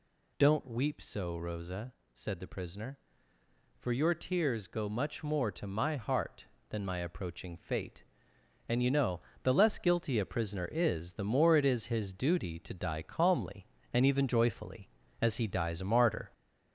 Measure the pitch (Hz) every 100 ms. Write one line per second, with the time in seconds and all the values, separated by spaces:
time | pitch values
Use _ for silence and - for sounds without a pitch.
0 | _ _ _ _ 143 151 - 117 143 -
1 | - 104 87 85 85 85 85 92 123 _
2 | _ - - 90 90 - 90 95 117 139
3 | _ _ _ _ _ _ _ _ 123 120
4 | 160 165 - 180 151 117 95 113 104 107
5 | 147 - 147 151 113 - 101 101 139 147
6 | 123 127 85 - - _ _ 107 98 90
7 | 87 - 92 - 90 82 - 120 - -
8 | - _ _ _ _ _ - 120 123 147
9 | 107 87 - - 127 135 214 - 180 175
10 | - 117 95 - 107 98 87 160 170 85
11 | 87 - 101 127 170 156 139 123 - 117
12 | 98 95 135 175 87 82 - 87 87 80
13 | - - 175 160 92 101 - _ _ 123
14 | 135 135 135 120 117 - 92 85 - _
15 | _ _ 113 - 110 92 85 85 92 117
16 | 120 - - _ _ _ _